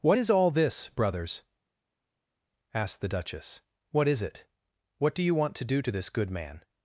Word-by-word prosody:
"What 160 +7 +6
is 240 -2 +2
all 185 -4 +6
this, 160 -2 +3
brothers?" 90 -7 -1 1.3
asked - - -2
the - - -3
duchess. - - -5 0.3
"What 150 -1 +3
is 145 -7 +4
it? 100 - -8 0.5
What 150 +1 +2
do 180 - -1
you 175 -1 +3
want 150 -1 0
to - - -3
do 135 +3 +1
to 125 -3 -2
this 95 -2 0
good 105 -5 -2
man? 80 -3 -9
140 Hz, 185 wpm, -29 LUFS, 95-160 Hz, 1.3 s, What